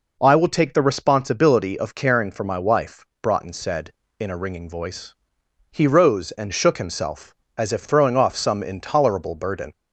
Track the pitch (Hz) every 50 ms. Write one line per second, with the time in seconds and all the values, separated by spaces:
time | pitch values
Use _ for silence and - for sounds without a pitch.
0 | _ _ _ _ 127 135 143 160 170 175 - - 160 143 - 156 135 139 131 -
1 | _ - 139 131 131 - 117 107 156 156 127 110 95 95 98 - 110 110 - -
2 | - 135 123 117 107 95 87 - 107 98 92 92 90 104 113 95 76 - - -
3 | _ _ _ _ - 113 101 - - 87 87 - - 98 87 80 80 - _ _
4 | _ _ _ _ 110 98 92 87 92 95 92 85 85 82 87 85 85 90 87 -
5 | - - _ _ _ _ _ _ _ _ _ _ _ _ _ - 156 139 131 170
6 | 180 147 110 95 85 - - - 107 101 90 - - 175 170 - 98 87 - -
7 | 90 76 76 - - - _ _ _ _ _ - 113 101 113 98 - - 143 151
8 | 143 131 120 131 123 101 - - - 127 107 101 90 87 98 92 - - - 151
9 | 143 120 98 92 - 87 85 78 80 95 98 87 65 65 _ _ _ _